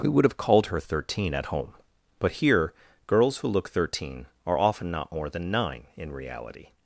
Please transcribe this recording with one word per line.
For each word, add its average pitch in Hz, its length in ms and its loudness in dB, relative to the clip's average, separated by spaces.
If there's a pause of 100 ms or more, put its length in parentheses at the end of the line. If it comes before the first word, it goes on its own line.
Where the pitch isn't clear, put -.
We 147 80 2
would 143 160 4
have 131 100 2
called 107 320 4
her 87 120 -2
thirteen 78 560 -4
at 67 100 -4
home; - 300 -6 (420)
but - 160 0
here 107 400 2 (320)
girls 120 320 4
who - 100 -6
look 98 220 0
thirteen 69 560 -4 (220)
are 87 100 2
often 95 320 2
not 80 240 -6
more 76 160 -4
than 87 220 -4
nine, 80 320 -2 (120)
in 78 160 -10
reality. 62 580 -12 (160)